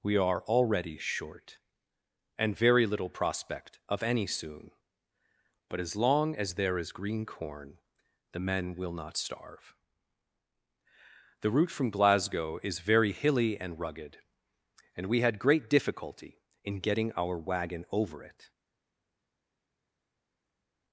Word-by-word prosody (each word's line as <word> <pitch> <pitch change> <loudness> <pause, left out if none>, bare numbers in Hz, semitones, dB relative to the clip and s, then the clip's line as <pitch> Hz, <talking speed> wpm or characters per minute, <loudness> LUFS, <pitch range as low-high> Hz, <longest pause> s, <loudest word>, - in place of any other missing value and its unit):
We 105 0 +2
are 90 -2 +2
already 105 -9 +2
short - - -6 0.8
and 110 -2 0
very 120 +1 +7
little 100 -3 -3
prospect - - -5
of 100 - -2
any 115 -2 +1
soon, 75 -5 -6 1.0
but 90 - -5
as 90 0 -4
long 145 +8 +3
as 100 -7 -3
there 95 -2 0
is 85 0 -6
green 110 +3 -5
corn 75 -7 -11 0.5
the 85 - -7
men 90 -1 -2
will 90 -1 -6
not 80 -2 -7
starve. - - -7 1.7
The 105 - +2
route 155 +9 +3
from 130 -4 -1
Glasgow 100 -6 +3
is 95 -3 -3
very 105 +3 +5
hilly 115 0 +2
and 85 -2 -8
rugged, 80 -3 -8 0.8
and 90 +2 -6
we 120 +3 +3
had 120 -4 +2
great 145 +6 +4
difficulty 145 -2 0 0.2
in 100 -1 -5
getting 110 +3 0
our 90 0 -2
wagon 85 0 -4
over 100 -8 -2
it. - - -21
100 Hz, 125 wpm, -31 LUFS, 90-110 Hz, 1.7 s, very